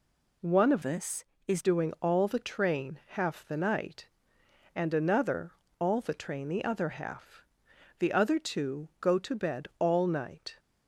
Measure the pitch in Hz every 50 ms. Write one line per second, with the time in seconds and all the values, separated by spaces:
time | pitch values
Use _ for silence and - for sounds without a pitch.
0 | _ _ _ _ _ _ _ _ - 170 175 190 208 269 294 185 151 131 156 190
1 | - - - - - _ _ _ _ - 196 170 - 190 180 170 160 160 - _
2 | - 170 175 180 196 208 - 233 _ - - - 202 180 156 139 135 135 156 -
3 | _ _ - - 185 165 156 - - _ 151 151 170 208 214 - - - - -
4 | - _ _ _ _ _ _ _ _ _ _ _ _ _ _ 175 170 160 156 156
5 | 156 165 196 247 269 196 127 85 170 170 _ _ _ _ _ _ 170 180 208 240
6 | - - 151 - - - 151 139 139 143 165 208 - 233 226 - 180 151 - 151
7 | - 60 - - - - - - _ _ _ _ _ _ - - - - _ _
8 | 175 170 - 180 214 214 311 311 _ - - 175 143 135 135 147 151 - _ _
9 | - 185 180 190 190 - 269 208 - 165 131 123 143 - _ _ 175 170 170 175
10 | 180 180 165 147 123 - 147 - _ - - _ _ _ _ _ _